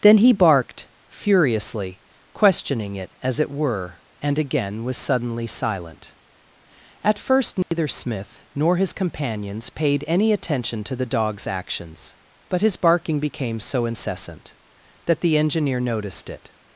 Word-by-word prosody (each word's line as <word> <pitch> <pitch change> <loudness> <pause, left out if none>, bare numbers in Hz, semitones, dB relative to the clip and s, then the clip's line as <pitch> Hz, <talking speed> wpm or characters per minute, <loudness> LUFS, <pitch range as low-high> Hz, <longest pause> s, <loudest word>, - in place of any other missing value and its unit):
Then 210 +1 +10
he 245 +4 +8
barked 155 - +4 0.2
furiously, 110 - +1 0.3
questioning 135 - +2
it, 95 -1 -8
as 130 +2 -1
it 150 - +1
were, 105 - -3 0.2
and 145 0 0
again 120 -8 -1
was 125 0 -3
suddenly 115 -1 -1
silent. 95 -7 -5 0.9
At 210 0 +3
first 265 -4 +2
neither 170 -3 0
Smith 105 -8 -5
nor 165 +5 +3
his 190 0 +1
companions 115 - -4
paid 145 -2 0
any 195 +7 +3
attention 125 - -1
to 130 +5 -5
the 130 0 -2
dog's 110 -3 -1
actions, 85 -3 -6 0.3
but 180 - 0
his 215 -3 +3
barking 165 -3 +3
became 130 -6 -3
so 120 +3 -1
incessant, 115 -1 -7 0.5
that 170 - +2
the 165 -3 +4
engineer 150 -4 +1
noticed 110 -6 -3
it. - - -12
130 Hz, 140 wpm, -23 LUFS, 110-165 Hz, 0.9 s, Then